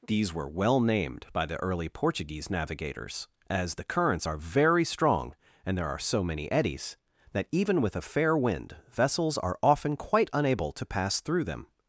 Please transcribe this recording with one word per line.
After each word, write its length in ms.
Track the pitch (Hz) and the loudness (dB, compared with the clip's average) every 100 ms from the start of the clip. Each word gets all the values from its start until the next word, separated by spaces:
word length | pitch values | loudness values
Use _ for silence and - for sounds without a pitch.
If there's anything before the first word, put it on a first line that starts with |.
| - | 0
These 260 | 107 101 | 0 0
were 160 | 80 71 | -2 -4
well 300 | 80 104 135 | 0 2 4
named 480 | 117 107 71 60 - | 4 2 0 -6 -6
by 140 | 87 | -4
the 120 | 78 80 | -2 -2
early 300 | 92 90 82 | -2 -2 -4
Portuguese 640 | - 160 - 76 76 - | 0 -2 -2 -8 -8 -4
navigators, 760 | 92 78 78 76 57 53 - - _ _ | -2 -2 -4 -6 -8 -10 -10 -12 _ _
as 240 | 95 90 | -2 -2
the 80 | - | -6
currents 440 | - - 170 87 82 | -4 0 2 2 -2
are 120 | 78 | -4
very 480 | 80 131 156 170 165 | -2 4 4 4 2
strong, 500 | - 156 92 62 - _ _ - | 2 2 2 -2 -14 _ _ -4
and 120 | 92 | -2
there 120 | 80 | -2
are 80 | 69 | -2
so 260 | - 113 | 0 0
many 260 | 90 78 76 | 0 -2 -2
eddies, 460 | 143 107 67 - - _ _ - | 0 0 -4 -10 -12 _ _ -6
that 140 | 101 - | -4 -2
even 300 | 165 202 185 | 0 2 2
with 160 | 107 90 | 2 -2
a 40 | |
fair 340 | - 143 160 160 | -4 0 2 2
wind 400 | 123 73 55 - - | 2 0 -6 -16 -12
vessels 480 | - 135 - 160 143 | 0 0 2 0 0
are 200 | 90 - | -2 2
often 360 | 131 147 147 147 | 4 4 2 -4
quite 320 | - 214 226 | 0 2 2
unable 400 | 143 143 127 76 | 2 2 2 0
to 140 | - - | -4 -4
pass 340 | 98 95 - | -2 0 -2
through 240 | - 175 | 0 -2
them. 260 | 101 62 - _ | -2 -6 -12 _